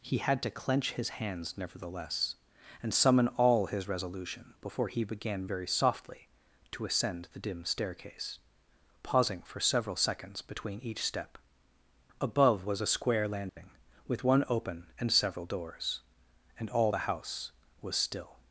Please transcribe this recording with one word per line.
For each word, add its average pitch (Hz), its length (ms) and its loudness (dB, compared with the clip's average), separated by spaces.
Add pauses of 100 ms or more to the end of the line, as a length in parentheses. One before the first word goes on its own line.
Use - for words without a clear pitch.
He - 160 -2
had 135 260 2
to 113 80 -2
clench - 420 0
his 117 160 -4
hands, 92 480 -6
nevertheless, 87 760 -6 (480)
and 113 100 -2
summon 127 360 8
all 120 380 6
his 98 200 -2
resolution 92 720 -6
before 107 280 -2
he 117 160 -2
began 101 440 -4
very 92 220 -4
softly - 640 0 (420)
to 110 140 -4
ascend 90 480 -2
the 101 60 -10
dim 87 260 -6
staircase, - 720 -6 (640)
pausing 117 400 2
for - 180 -12
several 110 380 2
seconds 98 440 -2
between 104 380 -8
each 113 240 -6
step. - 340 -6 (840)
Above 117 420 4
was 101 180 0
a 104 40 0
square 107 420 2
landing 98 440 -6 (360)
with 123 160 -2
one 131 240 6
open 95 400 -2 (100)
and 117 140 0
several 92 340 0
doors; - 540 -6 (580)
and 113 120 -4
all 113 220 4
the 104 180 0
house - 440 -6 (300)
was 95 160 -4
still. - 400 -4 (140)